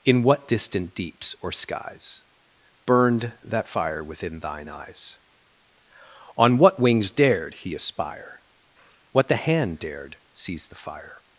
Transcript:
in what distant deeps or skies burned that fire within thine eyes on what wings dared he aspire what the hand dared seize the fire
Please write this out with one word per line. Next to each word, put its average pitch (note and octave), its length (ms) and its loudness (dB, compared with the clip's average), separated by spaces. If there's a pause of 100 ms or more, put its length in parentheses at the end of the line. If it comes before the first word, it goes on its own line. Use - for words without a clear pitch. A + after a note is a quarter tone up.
in B2 200 4
what C3+ 240 2
distant G2+ 480 -2
deeps - 460 -6
or F2 100 -6
skies - 720 -6 (640)
burned A#2+ 460 4 (100)
that A2 240 -4
fire D#2+ 360 -4
within D#2+ 360 -10
thine D2+ 280 -10
eyes - 520 -10 (1160)
on A#2+ 220 6
what F3+ 220 6
wings A#2 320 4
dared G#2 420 2
he - 220 -10
aspire - 640 -6 (720)
what C3+ 160 2
the B2 80 2
hand C#3 420 -2
dared C#2+ 380 -12 (160)
seize - 360 -8
the - 120 -20
fire - 400 -14 (180)